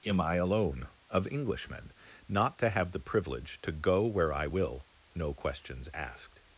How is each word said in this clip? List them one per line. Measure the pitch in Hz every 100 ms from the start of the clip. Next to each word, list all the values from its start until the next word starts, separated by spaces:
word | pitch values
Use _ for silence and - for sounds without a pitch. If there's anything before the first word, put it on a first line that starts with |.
am | 107 95
I | 82
alone, | 87 90 107 95 65 60 - _
of | 95 98
Englishmen, | 143 127 - - - - - - - -
not | 101 120 -
to | 117
have | 98 95
the | 92
privilege | - 110 90 62 64 -
to | -
go | 78 90 92
where | 117 101 80
I | 71
will, | 73 87 80 64 - _ _
no | 87 76
questions | 69 73 65 - 64 67
asked? | 76 73 - - - _